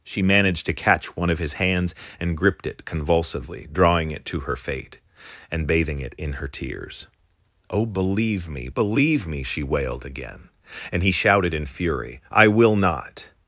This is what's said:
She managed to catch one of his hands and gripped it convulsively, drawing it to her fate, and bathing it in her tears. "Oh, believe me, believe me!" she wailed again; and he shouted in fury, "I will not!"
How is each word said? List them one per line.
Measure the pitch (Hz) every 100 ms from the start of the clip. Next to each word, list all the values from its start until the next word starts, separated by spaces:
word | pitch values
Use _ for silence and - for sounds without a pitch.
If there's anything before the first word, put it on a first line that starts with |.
She | - -
managed | 95 101 98 87
to | -
catch | - - 90 -
one | - 87
of | 80
his | 78
hands | - 92 90 87 - - -
and | 87 80
gripped | 92 90
it | 71 -
convulsively, | - 80 73 85 80 69 62 55 -
drawing | 76 87 85 80
it | 76
to | - 82
her | 73
fate, | 69 - 67 - - _ _ - - -
and | 80 76
bathing | 82 78 71
it | 65 -
in | 78
her | 69 69
tears. | - 65 50 50 - - _ _ _ _ _ _
"Oh, | 101
believe | 117 95 95 101 113 101 82
me, | 69 62
believe | 92 104 113 151 151 85
me!" | 73
she | 64 -
wailed | 69 73 65 62
again; | 69 64 60 - - _ _ - -
and | 90
he | 95
shouted | 90 107 101 90
in | 78
fury, | 73 - 85 67 57 - _
"I | 107 107
will | 107 117 104
not!" | 95 71 - - - _